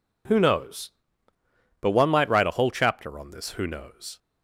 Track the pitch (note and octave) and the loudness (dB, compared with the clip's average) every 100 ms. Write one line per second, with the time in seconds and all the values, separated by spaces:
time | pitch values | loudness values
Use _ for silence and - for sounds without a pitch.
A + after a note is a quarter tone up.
0 | _ _ - A3 E3 E2+ B1+ - - _ | _ _ 0 2 4 2 -4 -16 -16 _
1 | _ _ _ _ _ _ _ _ G2+ G#2 | _ _ _ _ _ _ _ _ 0 2
2 | D3 D3+ C#3+ A2 F2+ - B2+ - B2 - | 4 2 4 2 2 0 -2 2 0 0
3 | - C#2+ C#2+ D2+ - - F2+ D2+ - _ | -14 -14 -14 -14 -12 -6 -6 -8 -14 _
4 | - - _ _ | -18 -18 _ _